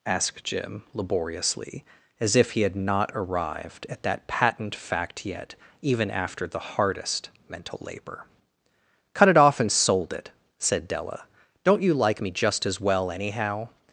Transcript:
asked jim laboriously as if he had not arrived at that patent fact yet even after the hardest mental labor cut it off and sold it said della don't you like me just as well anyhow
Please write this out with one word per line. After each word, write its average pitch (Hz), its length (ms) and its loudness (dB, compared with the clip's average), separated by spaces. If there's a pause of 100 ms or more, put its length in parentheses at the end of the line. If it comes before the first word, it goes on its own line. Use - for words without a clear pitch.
asked - 380 -4
jim 98 400 -6 (100)
laboriously 90 880 -4 (360)
as 110 160 0
if 123 160 6
he 113 100 0
had 95 140 0
not 98 380 0
arrived 90 760 -4
at - 140 -10
that - 240 -4
patent - 480 0
fact - 500 -6
yet 87 300 -10 (260)
even 113 300 0
after 92 360 -4
the - 120 -6
hardest - 720 -2 (200)
mental 85 320 -10
labor - 440 -12 (880)
cut 202 160 8
it 175 80 8
off 147 220 8
and 110 120 2
sold 95 420 2
it - 180 -10 (280)
said 85 280 -2
della - 380 -6 (380)
don't 202 180 6
you 180 120 4
like 113 300 2
me 98 100 -2
just 104 360 0
as 95 140 -2
well 95 300 2
anyhow 104 580 -4 (240)